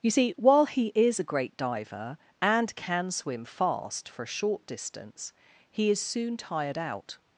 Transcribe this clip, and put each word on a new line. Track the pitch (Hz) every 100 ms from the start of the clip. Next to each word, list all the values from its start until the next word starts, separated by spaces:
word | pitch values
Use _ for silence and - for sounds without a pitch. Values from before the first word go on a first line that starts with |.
You | 226
see, | 269 240 -
while | 247 285
he | 294 - 220
is | 220 240 226
a |
great | 156 143 127 -
diver | 131 117 107 101 113 143 _ _
and | 190 226 226
can | - - 175 185
swim | - 151 120
fast | 117 - 180 127 104 - -
for | -
a | 117
short | - 208 208
distance, | - 117 - 104 104 - - _ _ _ _
he | - 214
is | 202
soon | - 240 233 233
tired | - 160 143 139
out. | 160 101 - - _